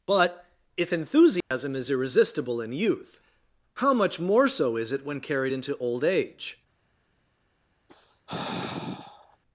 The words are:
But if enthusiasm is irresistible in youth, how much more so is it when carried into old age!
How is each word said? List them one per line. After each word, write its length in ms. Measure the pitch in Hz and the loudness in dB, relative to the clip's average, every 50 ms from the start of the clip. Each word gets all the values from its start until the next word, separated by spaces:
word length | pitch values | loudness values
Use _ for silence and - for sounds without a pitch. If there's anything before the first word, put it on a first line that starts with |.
| _ | _
But 400 | - 202 190 175 175 175 - - _ _ _ _ _ _ | 2 4 4 4 4 2 -8 -20 _ _ _ _ _ _
if 160 | - 175 170 180 | -4 -2 -2 -2
enthusiasm 800 | 165 156 - - 302 339 330 196 180 - _ 131 120 139 139 135 | -4 -4 2 6 6 6 6 6 2 -2 _ -4 -4 -4 -4 -6
is 160 | 135 123 117 | -4 -2 -2
irresistible 680 | 139 127 131 131 120 214 214 - - 156 131 123 120 117 | -2 -2 0 2 2 4 2 2 0 -4 -4 -4 -4 -6
in 100 | 113 110 | -6 -6
youth, 500 | 123 151 220 214 139 - - - - _ _ _ _ _ _ _ _ _ _ _ _ | -4 -2 0 0 0 -2 -6 -20 -20 _ _ _ _ _ _ _ _ _ _ _ _
how 180 | - 240 277 262 | 0 2 2 4
much 260 | 233 202 180 - - | 4 2 0 0 -2
more 280 | 170 185 208 240 277 | -2 2 4 4 4
so 300 | 254 - - 151 123 113 | 4 2 2 0 0 0
is 140 | 113 113 110 | -2 -4 -4
it 140 | 131 135 135 | -6 -6 -6
when 140 | 143 143 135 | -8 -8 -8
carried 340 | - - 147 135 131 131 | -6 -4 -2 -2 -2 -2
into 260 | 131 131 127 139 139 | -2 -4 -4 -6 -6
old 260 | - 127 123 120 123 139 | -4 -4 -4 -2 0 0
age! 560 | 170 190 165 107 - - _ - - - _ _ _ _ _ _ _ _ _ _ _ _ _ _ _ _ _ _ _ _ _ _ _ _ _ _ _ - _ _ _ _ _ _ - - - - - - - - - - - - - - - - - - - - _ _ _ _ _ | 0 2 0 -2 -2 -8 _ -12 -12 -12 _ _ _ _ _ _ _ _ _ _ _ _ _ _ _ _ _ _ _ _ _ _ _ _ _ _ _ -20 _ _ _ _ _ _ -10 -10 -8 -8 -6 -8 -8 -8 -8 -8 -8 -8 -10 -10 -12 -14 -20 -20 -20 -20 _ _ _ _ _